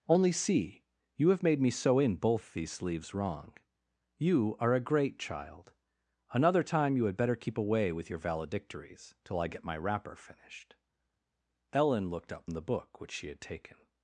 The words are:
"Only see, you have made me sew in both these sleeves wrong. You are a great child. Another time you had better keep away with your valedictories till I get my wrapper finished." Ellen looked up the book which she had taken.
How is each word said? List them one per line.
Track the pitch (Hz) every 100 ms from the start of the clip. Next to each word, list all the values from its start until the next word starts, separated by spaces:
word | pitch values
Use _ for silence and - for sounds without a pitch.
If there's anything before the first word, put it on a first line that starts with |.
| -
"Only | 170 185
see, | 165 - 170 95 - _ _ _
you | - 160
have | 190
made | 170 147
me | 131
sew | - 139 131
in | 139 82
both | 113 113 -
these | - 80
sleeves | - 90 82 78
wrong. | 98 98 76 71 - _ _ _ _ _ _
You | 160 165 107 -
are | 117
a | 127
great | 117 151 139 -
child. | - 78 73 80 - _ _ _ _ _ _
Another | 120 160 180
time | - 160 143 135
you | 110
had | 95
better | 120 117
keep | - 113
away | 104 110 98
with | 82 82
your | 82
valedictories | 87 80 80 101 _ - 82 90 - _
till | - 90
I | 85
get | 80
my | 85 80
wrapper | 90 104 - 78
finished." | - - - - - - _ _ _ _ _ _ _ _ _
Ellen | 135 151 117 92
looked | 85 -
up | 82 -
the | 82
book | 87 113 - -
which | -
she | - 76
had | 71
taken. | - 82 - - _ _